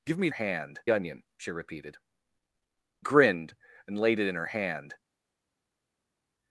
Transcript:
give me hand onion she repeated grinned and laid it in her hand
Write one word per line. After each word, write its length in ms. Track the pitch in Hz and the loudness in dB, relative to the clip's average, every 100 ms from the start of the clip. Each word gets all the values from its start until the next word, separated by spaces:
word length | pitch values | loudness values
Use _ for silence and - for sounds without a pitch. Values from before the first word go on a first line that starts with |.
give 120 | - 165 | -4 -2
me 120 | 175 | -2
hand 480 | 123 107 85 71 71 - | -2 -4 -4 -6 -6 0
onion 340 | 107 85 69 _ _ | 0 0 -10 _ _
she 140 | - | -10
repeated 480 | 82 - 78 73 - _ _ _ _ _ _ _ _ _ _ | -8 -10 -12 -14 -18 _ _ _ _ _ _ _ _ _ _
grinned 560 | - 143 123 87 80 - - - - | 4 8 8 4 -6 -16 -20 -20 -8
and 120 | 104 | 0
laid 200 | 113 110 | 2 2
it 80 | 98 | 0
in 80 | |
her 120 | 90 80 | -2 -6
hand 480 | 110 95 78 71 - _ _ _ _ _ _ _ _ _ _ _ _ _ _ _ | -4 -4 -6 -12 -20 _ _ _ _ _ _ _ _ _ _ _ _ _ _ _